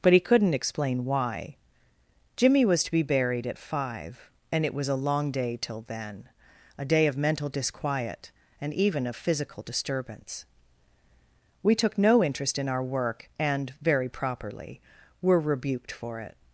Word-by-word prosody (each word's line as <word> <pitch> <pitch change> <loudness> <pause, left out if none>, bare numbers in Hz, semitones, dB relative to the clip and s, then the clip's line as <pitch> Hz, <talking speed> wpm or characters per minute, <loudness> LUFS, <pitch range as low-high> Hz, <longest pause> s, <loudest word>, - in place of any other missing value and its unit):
But 180 - +7
he 180 - +11
couldn't 205 -3 +5
explain 130 -1 -1
why. 130 -4 -2 0.8
Jimmy 260 +1 +6
was 175 -6 +4
to - - -7
be 165 -1 +3
buried 125 -4 0
at 120 - -5
five, 125 -2 -7 0.2
and 160 -1 +1
it 150 - -2
was 140 0 -3
a 135 - +1
long 145 +2 -1
day 125 -3 -3
till 115 -1 -6
then 105 -3 -9 0.5
a 140 - -6
day 155 +2 +5
of 145 -3 +1
mental 150 +1 0
disquiet 135 -2 -4 0.3
and 145 +1 -5
even 165 -7 +1
of 120 - -5
physical 145 -8 -3
disturbance. 125 -1 -5 1.2
We 215 +4 +5
took 215 -1 +1
no 220 +2 +7
interest 140 -2 -1
in 135 -1 -2
our 130 0 -1
work 125 -3 -3
and, 140 -3 -1
very 140 -5 +2
properly, 125 -5 -7 0.4
were 180 -1 +5
rebuked 140 -4 -3
for 115 -1 -8
it. 105 - -13
140 Hz, 160 wpm, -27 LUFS, 125-155 Hz, 1.2 s, he